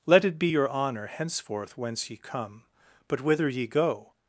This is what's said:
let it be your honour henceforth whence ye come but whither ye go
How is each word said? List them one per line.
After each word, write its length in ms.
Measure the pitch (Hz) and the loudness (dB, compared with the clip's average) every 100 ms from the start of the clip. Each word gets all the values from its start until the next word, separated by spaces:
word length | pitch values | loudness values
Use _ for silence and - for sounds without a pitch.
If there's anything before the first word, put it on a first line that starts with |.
let 200 | - 185 | 8 6
it 140 | 190 160 | 6 0
be 80 | 175 | 0
your 240 | 156 139 | 2 0
honour 380 | 135 139 113 104 | 0 -2 -4 -10
henceforth 680 | - 160 - - 104 104 - | -8 -6 -6 -6 -8 -8 -8
whence 320 | 120 113 - | -8 -6 -10
ye 60 | 110 | -12
come 480 | - 131 107 107 _ _ _ _ _ | -10 -8 -8 -12 _ _ _ _ _
but 140 | 135 | -2
whither 280 | 139 156 151 | 2 2 2
ye 180 | 127 117 | 0 0
go 460 | 147 160 107 - _ | 2 2 -2 -10 _